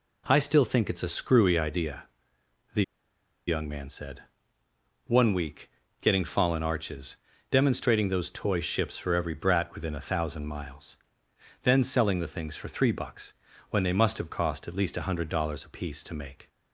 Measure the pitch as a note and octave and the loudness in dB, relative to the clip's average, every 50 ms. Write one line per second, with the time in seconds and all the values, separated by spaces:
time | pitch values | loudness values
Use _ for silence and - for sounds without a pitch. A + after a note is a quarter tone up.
0 | _ _ _ _ _ - C3 D3 - - - D3+ B2+ - - B2 G#2+ - F#2 - | _ _ _ _ _ 4 4 4 4 4 4 4 4 6 2 2 2 0 -2 -4
1 | - F2 - - - - C3 A#2+ G#2 F#2 F2 E2 D#2 D#2 D2+ F2+ D#2+ D2+ C#2+ - | -4 -4 -4 -6 2 6 6 6 8 6 4 2 0 0 -2 -2 -2 -2 -6 -10
2 | - _ _ _ _ _ _ _ _ _ _ _ _ _ _ G#2+ G2 _ _ _ | -16 _ _ _ _ _ _ _ _ _ _ _ _ _ _ 0 0 _ _ _
3 | _ _ _ _ _ _ _ _ _ - D#2+ D#2 D#2 D2 D2 C#2+ C#2+ C#2 - - | _ _ _ _ _ _ _ _ _ -4 -2 -2 -2 -6 -6 -8 -8 -10 -10 -10
4 | D2 C#2 C#2 - - _ _ _ _ _ _ _ _ _ _ _ _ _ _ _ | -10 -12 -12 -14 -18 _ _ _ _ _ _ _ _ _ _ _ _ _ _ _
5 | _ - A#2 B2 A#2+ A2 F#2+ F#2 E2+ D2+ C#2+ - - _ _ _ _ _ _ _ | _ 2 4 4 4 4 2 0 -2 -2 -6 -12 -20 _ _ _ _ _ _ _
6 | - A2 F#2+ F#2+ F2 - - G2+ F#2 F2 E2+ D#2+ D#2+ D#2+ E2 D#2 - - D2 C2+ | 2 2 2 2 0 0 2 2 2 2 2 0 0 -2 -2 -4 -6 -8 -10 -10
7 | C#2 - - _ _ _ _ _ _ _ - C3+ C#3 C#3+ B2 - - B2+ A#2 G#2+ | -10 -14 -14 _ _ _ _ _ _ _ 2 4 4 4 2 2 2 2 2 2
8 | G#2 F#2+ F#2 F#2 E2+ - - - - G#2 F#2+ F2 E2+ - - - F2 - - - | 2 0 0 -2 -2 -4 -10 -4 -2 0 0 0 -2 -2 -2 -2 -2 -4 -6 -8
9 | - F2+ F2 F2 E2 E2+ D#2+ D#2 - F#2+ F2+ E2+ E2+ - - - D#2 D#2+ D2+ C#2+ | -2 0 0 0 0 -2 -6 -2 0 2 2 2 0 -2 -8 -8 -6 -6 -6 -6
10 | - - G2 E2+ E2 D2+ - D2 D2 D2+ D2+ D2 D2 C#2+ C#2 C#2 - - - _ | -4 -2 -2 -2 -2 -2 -4 -6 -6 -6 -6 -8 -8 -10 -14 -16 -16 -18 -18 _
11 | _ _ _ _ _ _ _ _ - - - _ _ B2+ C3 C3+ B2 - - B2+ | _ _ _ _ _ _ _ _ -20 -20 -20 _ _ 2 4 4 2 2 2 2
12 | A2+ G#2 F#2+ F2+ E2+ - - E2+ D#2+ D2+ - - - E2+ - - C3+ A#2+ F#2 - | 4 4 2 0 -2 -4 -4 -6 -8 -6 -8 -10 -10 -10 -2 0 2 2 2 -2
13 | D2 - - - - - _ _ _ _ - - - _ - G#2 F#2 F2+ F2+ G2 | -6 -10 -10 -14 -14 -16 _ _ _ _ -20 -20 -12 _ 0 0 2 2 4 4
14 | A2+ G#2+ - - F#2+ - - - E2+ D#2+ D2+ - - F2+ F2 F#2+ G2+ E2+ - F2 | 4 2 2 -4 -8 -8 -4 -2 -2 -2 -2 -4 -8 -8 -2 -2 -2 -2 -2 -4
15 | D#2 F#2 F2+ E2 E2+ D#2 F2 D#2+ D#2 D#2 D2+ C#2+ - - - - F2+ E2 D2 - | -4 -2 -2 -2 -2 -2 0 0 0 -2 -4 -6 -10 -14 -8 -8 -6 -6 -6 -8
16 | - - E2+ D2+ C#2+ C#2 C2+ _ - _ _ _ _ _ | -10 -8 -8 -8 -8 -10 -14 _ -20 _ _ _ _ _